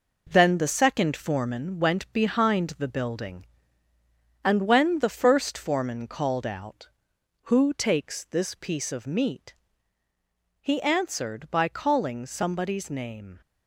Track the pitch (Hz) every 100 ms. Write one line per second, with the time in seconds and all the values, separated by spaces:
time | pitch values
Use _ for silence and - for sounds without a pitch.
0 | _ _ - 175 180 175 151 - - -
1 | 165 143 - 143 123 120 156 185 160 180
2 | - 226 214 - 220 202 170 - 143 135
3 | 123 117 101 90 - _ _ _ _ _
4 | _ _ _ _ 190 208 196 240 320 330
5 | 233 - 247 277 - - - 139 127 120
6 | 117 - 143 127 120 98 104 _ - _
7 | _ _ _ _ - 240 277 - 233 160
8 | - - - 160 185 - - 156 - 127
9 | 131 180 262 131 - _ _ _ _ _
10 | _ _ _ _ _ _ - 285 294 339
11 | 381 - 117 110 - 165 165 - 285 285
12 | 151 120 127 - 180 180 180 196 - 139
13 | 120 110 101 90 _ _